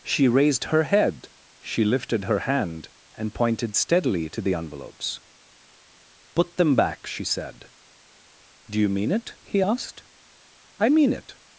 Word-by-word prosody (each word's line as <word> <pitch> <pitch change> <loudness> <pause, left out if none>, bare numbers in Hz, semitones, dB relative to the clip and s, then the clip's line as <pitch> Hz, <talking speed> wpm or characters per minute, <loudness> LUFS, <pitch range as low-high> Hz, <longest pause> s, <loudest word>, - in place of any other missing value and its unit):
She 140 -4 +3
raised 135 +1 +4
her 155 0 +3
head; 200 - +1 0.3
she 110 - -1
lifted 115 -2 0
her 105 -1 +1
hand 90 - -2 0.3
and 110 0 -6
pointed 115 -2 -1
steadily 95 - +2
to - - -6
the 95 - 0
envelopes. 80 -5 -6 1.2
"Put 175 +1 0
them 160 -6 +4
back," - - +1
she - - -6
said. - - -4 1.0
"Do 105 +1 -2
you 105 -1 +3
mean 100 +2 -1
it?" 225 +4 -3
he 200 - -1
asked. 210 +6 -2 0.7
"I - - +3
mean 295 -3 +6
it." - - -9
120 Hz, 145 wpm, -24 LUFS, -, 1.2 s, mean